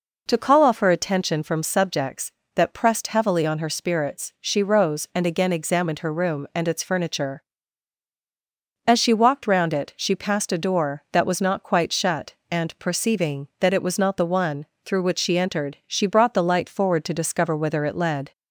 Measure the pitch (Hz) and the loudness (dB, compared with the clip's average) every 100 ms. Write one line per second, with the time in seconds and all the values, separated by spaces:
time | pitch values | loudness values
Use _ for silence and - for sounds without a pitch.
0 | _ _ - 233 - 294 285 226 190 170 | _ _ -2 -2 4 6 6 4 2 2
1 | - 190 - 156 - 160 160 202 190 156 | 0 -2 0 -4 -2 -4 -2 0 0 -2
2 | 135 - - _ _ - 170 - 233 220 | -4 -8 -12 _ _ 0 0 2 0 0
3 | - 220 220 175 156 156 160 - 180 170 | -2 0 2 0 0 -2 -4 -4 -2 -2
4 | 143 - - _ - 208 196 214 175 151 | -2 -6 -14 _ -2 -2 2 4 2 0
5 | - 180 175 165 185 170 - 175 175 151 | -4 -2 -2 0 0 0 0 0 0 -4
6 | 165 156 180 147 143 165 165 160 - 185 | -4 -2 -2 -2 -4 -2 -2 -4 -2 -2
7 | 170 - 139 135 _ _ _ _ _ _ | -2 -4 -4 -6 _ _ _ _ _ _
8 | _ _ _ _ _ _ _ _ - 233 | _ _ _ _ _ _ _ _ 2 2
9 | - 214 240 277 - 185 165 151 - - | 4 4 4 4 2 2 2 -2 -4 -8
10 | - 190 - 208 - 175 190 185 147 143 | -4 -2 0 -2 -2 -2 0 0 0 -4
11 | _ 175 - 180 190 - - 214 196 - | _ 0 0 0 -2 -2 0 0 0 -2
12 | 190 151 - _ _ 170 160 - 185 175 | -2 -2 -8 _ _ -4 -4 -4 -4 -2
13 | 226 214 160 139 143 _ 185 190 180 190 | 0 0 -2 -4 -10 _ 2 2 0 0
14 | 196 196 170 185 175 143 156 _ - 190 | 0 0 0 0 0 -4 -10 _ -4 -2
15 | 180 170 - 175 185 165 143 - _ - | 0 -2 0 0 0 -2 -6 -8 _ -2
16 | 202 220 240 214 175 180 - - 196 165 | 2 4 4 2 2 0 -2 -2 0 0
17 | - 160 160 - 170 156 156 156 147 - | -2 -4 -4 -2 -2 0 -2 -2 -2 -2
18 | 170 143 139 _ _ | -2 -4 -8 _ _